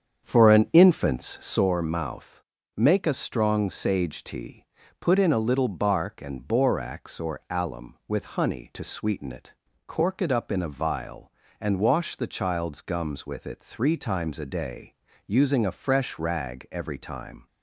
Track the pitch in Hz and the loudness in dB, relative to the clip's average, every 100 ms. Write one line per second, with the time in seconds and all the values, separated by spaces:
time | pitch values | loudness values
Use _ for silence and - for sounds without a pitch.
0 | _ _ - 120 110 107 107 165 185 - | _ _ 2 8 10 8 8 8 8 8
1 | 80 62 - - - - 95 87 82 85 | 0 0 -6 -10 -4 0 0 0 0 -2
2 | 69 53 - - _ _ _ - 123 196 | -4 -8 -16 -20 _ _ _ 2 4 4
3 | 170 131 - 117 107 107 101 - 107 95 | 0 -4 -4 0 2 2 0 -2 -2 0
4 | 87 - - 65 58 - _ _ - _ | -2 -6 -10 -10 -10 -14 _ _ -20 _
5 | - 190 185 117 110 131 123 85 104 92 | 0 2 4 2 2 2 0 0 0 0
6 | 92 - 71 67 71 117 135 90 62 71 | -2 -8 -8 -8 -2 0 2 0 -4 -10
7 | - - 82 76 _ 90 87 58 60 - | -14 -6 -6 -6 _ -4 -4 -6 -14 -20
8 | - 107 - - 147 67 58 - - - | -4 -4 -4 -2 -2 -2 -10 -12 -10 -4
9 | 107 104 69 62 - _ _ _ - - | -2 -2 -6 -10 -16 _ _ _ -8 -2
10 | 175 - 165 123 - 95 85 67 80 69 | -2 -2 -2 -2 -2 -2 -2 -2 -2 -2
11 | 55 55 55 _ _ _ 104 95 107 156 | -8 -14 -18 _ _ _ -2 2 2 2
12 | 165 - 113 - 92 87 85 71 - 87 | -2 -8 -8 -2 -2 0 -4 -6 -6 -4
13 | 80 71 - 69 - 60 - - 135 165 | -2 -6 -8 -8 -8 -12 -14 -2 -2 0
14 | 113 92 80 73 69 85 69 58 - _ | -2 -2 -2 -6 -6 -4 -4 -8 -16 _
15 | _ _ - 110 139 131 104 - - 131 | _ _ -2 0 2 2 0 -2 -2 0
16 | 127 - 82 85 65 64 - 85 80 69 | -2 -4 -2 -2 -4 -10 -10 -8 -6 -8
17 | - 67 55 57 - _ | -8 -10 -12 -18 -20 _